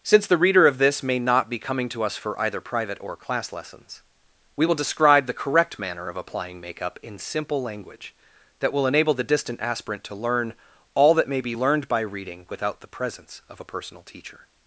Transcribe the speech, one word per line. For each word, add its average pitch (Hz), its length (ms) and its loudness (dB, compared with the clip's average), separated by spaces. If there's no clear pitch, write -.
Since 208 220 6
the 180 120 4
reader 180 280 6
of 135 140 4
this 139 240 4
may 127 160 0
not 123 280 2
be 113 120 -6
coming 131 300 -4
to 117 120 -6
us 104 140 -2
for - 240 -6
either 104 200 -2
private 104 400 -6
or 95 160 -10
class - 380 -6
lessons, - 480 -16
we 151 100 2
will 165 100 2
describe 147 520 4
the 120 80 -6
correct 156 440 0
manner 90 300 -6
of 87 80 -8
applying 90 440 -8
makeup 87 420 -8
in 104 160 -14
simple 151 440 -4
language 104 540 -12
that 135 120 0
will 139 140 2
enable 147 260 4
the 123 120 0
distant 123 360 0
aspirant 113 440 -6
to - 100 -12
learn 117 400 -2
all 147 200 8
that 156 140 2
may 135 140 -2
be 120 120 -6
learned 131 360 0
by 113 140 0
reading 95 460 -8
without 104 320 -4
the - 80 -18
presence - 600 -10
of - 100 -18
a - 80 -12
personal 90 360 -10
teacher. - 440 -18